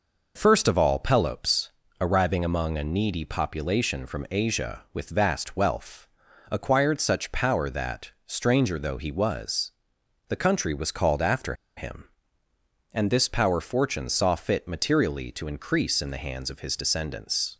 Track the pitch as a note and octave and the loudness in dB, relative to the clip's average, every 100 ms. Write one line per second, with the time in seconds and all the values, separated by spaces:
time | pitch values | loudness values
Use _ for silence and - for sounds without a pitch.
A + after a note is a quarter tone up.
0 | _ _ _ - G#3 A3 - F2 D2+ C#2 | _ _ _ 2 6 6 4 4 4 4
1 | - B2+ D#2 A1+ - - - _ _ _ | 2 2 2 -2 -2 -2 -2 _ _ _
2 | F2 F#2+ F2+ F2+ F2 E2+ D#2+ D#2 D2 F2+ | 2 4 4 2 2 0 0 -2 0 0
3 | G#2+ E2+ D2+ - D2+ D#2 D2+ G#2+ - C#2 | 0 -2 -6 -4 -2 -2 0 0 0 -4
4 | C2 C#2+ C#2 G2 A2+ - A#1 - _ - | -6 -8 -4 -2 0 -2 -4 -8 _ -10
5 | - E2+ G2+ D2+ - - F#2+ A#1+ - - | -2 2 2 0 -6 0 0 0 -10 -18
6 | - _ _ - - G2+ - C3 C#3+ D3+ | -20 _ _ -20 -6 -6 2 2 2 0
7 | - F#2+ - - B2 G#2+ C#2+ C2 B1 A1 | 0 0 -2 -2 0 0 -2 -4 -4 -6
8 | - _ - - A#2+ C3 A#2 D#2+ D2 C2 | -12 _ -10 -2 2 4 2 0 -4 -4
9 | D2+ D2 G#2+ C2 - - - _ _ _ | -4 0 0 -2 -4 -4 -4 _ _ _
10 | _ _ _ A2 G#2+ G2+ E2+ C#2+ D2+ - | _ _ _ 0 0 2 -2 -2 -4 2
11 | E2 D2 E2 B2+ - B1+ _ - - - | 2 2 0 0 -4 -8 _ -12 -12 -12
12 | - _ _ _ _ _ _ _ _ A2 | -18 _ _ _ _ _ _ _ _ -2
13 | G#2 B2+ - - G#2 E2+ - B2 C#3 - | 2 2 2 2 2 2 0 -2 0 -2
14 | - - F#2 E2+ - G2 - E2+ - D3+ | -2 2 2 2 0 -2 -2 -4 2 2
15 | F#2 C#2 B1 - D#2 D2 - E3 - - | 2 0 -8 -8 -6 -8 -2 0 2 0
16 | C#2+ C2 C#2 C2 C2 C#2 C#2 - C#2 E2 | -2 -6 -6 -8 -8 -10 -6 -4 -2 -2
17 | D#2 A#1 G#1+ - - | -2 -8 -4 -4 -2